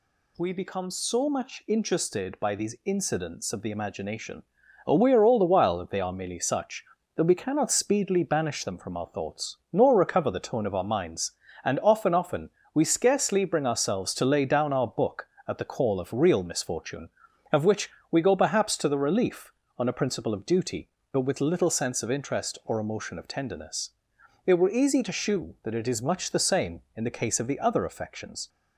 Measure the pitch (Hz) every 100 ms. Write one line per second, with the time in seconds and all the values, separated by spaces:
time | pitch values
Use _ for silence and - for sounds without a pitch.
0 | _ _ _ - 175 185 180 190 185 -
1 | - 240 285 277 254 - - 220 208 170
2 | - 104 92 - 104 101 110 117 - 196
3 | 190 104 85 - - 107 110 104 104 -
4 | 98 110 - - _ _ _ - - 147
5 | 254 247 214 247 175 180 107 87 87 101
6 | 92 92 92 85 - 104 - - _ _
7 | _ - 165 180 - 285 254 - - 208
8 | 190 180 165 156 160 - - 90 - 87
9 | 82 98 78 - - - _ 170 262 226
10 | 160 185 135 92 - 117 104 98 98 107
11 | 85 82 - _ - - - 143 202 220
12 | 190 139 - 87 80 _ _ 147 160 -
13 | 240 269 - 196 190 160 135 117 - 98
14 | 92 - 127 143 135 147 151 135 117 -
15 | 127 - - _ - 104 - - 120 95
16 | 87 117 175 117 87 - - 82 - 87
17 | 80 _ - _ _ 151 170 196 - _
18 | _ 165 175 190 175 208 214 - 156 139
19 | 143 208 226 - - _ _ - 123 -
20 | 131 - 117 104 - 180 - 87 - _
21 | _ 135 131 135 139 175 175 - 127 120
22 | 107 139 - 113 - - - 113 107 110
23 | - 87 - - 131 82 78 - - _
24 | _ _ - _ - 175 185 233 277 277
25 | 214 - - 202 104 - 113 113 113 113
26 | 131 180 - 165 - 185 95 85 _ -
27 | 117 - 117 - 120 139 139 127 85 -
28 | 87 - - - - _ _